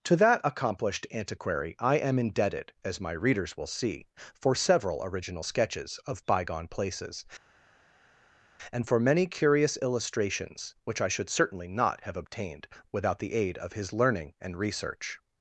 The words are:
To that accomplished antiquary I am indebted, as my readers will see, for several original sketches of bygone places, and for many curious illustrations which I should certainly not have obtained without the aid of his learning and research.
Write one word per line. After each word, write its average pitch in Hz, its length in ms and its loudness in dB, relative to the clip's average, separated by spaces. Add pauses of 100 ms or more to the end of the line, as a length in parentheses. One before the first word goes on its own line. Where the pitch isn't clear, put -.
To 175 100 6
that 214 280 6
accomplished 110 680 -2
antiquary 87 640 -4
I 131 220 2
am 131 180 0
indebted, 101 560 0 (100)
as 95 160 -4
my 87 120 -4
readers 95 440 0
will 73 120 -6
see, 90 400 -6 (260)
for 131 220 2
several 101 480 2
original 90 400 -6
sketches - 640 -2
of - 200 -8
bygone 85 440 0
places, - 560 -6 (1500)
and 120 160 -2
for 120 100 6
many 151 300 6
curious 147 500 4
illustrations - 960 -2 (100)
which - 160 -4
I 95 100 2
should 98 200 -4
certainly 90 380 0
not 101 380 0
have 95 100 -8
obtained 82 500 -8 (260)
without 95 280 0
the - 140 -4
aid 98 240 0
of - 160 -8
his 101 180 -6
learning 107 480 2
and 90 180 -8
research. - 640 -6 (200)